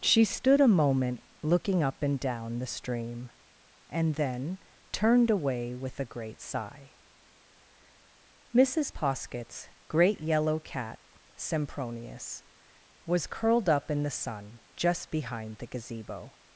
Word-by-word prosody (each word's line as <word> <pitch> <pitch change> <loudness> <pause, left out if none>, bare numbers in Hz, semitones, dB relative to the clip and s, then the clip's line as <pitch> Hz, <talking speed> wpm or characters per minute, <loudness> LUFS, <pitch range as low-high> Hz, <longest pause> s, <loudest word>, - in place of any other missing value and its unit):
She 225 -1 +8
stood 265 +6 +4
a 280 - +8
moment 135 - +4 0.2
looking 175 +2 +3
up 135 0 -2
and 140 -2 +1
down 120 -3 -3
the 125 - -3
stream, 120 0 -5 0.6
and 165 -2 0
then 145 +4 -2 0.3
turned 235 +2 +5
away 130 - 0
with 130 +1 -8
a 135 - -1
great 115 -2 -10
sigh. 135 +6 -7 1.6
Missus 265 +4 +5
Poskett's 130 -4 -4 0.2
great 175 +4 +4
yellow 155 0 +2
cat, 125 -7 -7 0.4
Sempronius, 130 -6 -5 0.6
was 175 -1 +2
curled 225 -5 +2
up 145 0 +1
in 145 -1 0
the 145 - -2
sun 110 -1 -6 0.2
just 175 0 0
behind 115 -7 -5
the 120 - -10
Gazebo. 115 -2 -9
140 Hz, 125 wpm, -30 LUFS, 120-170 Hz, 1.6 s, She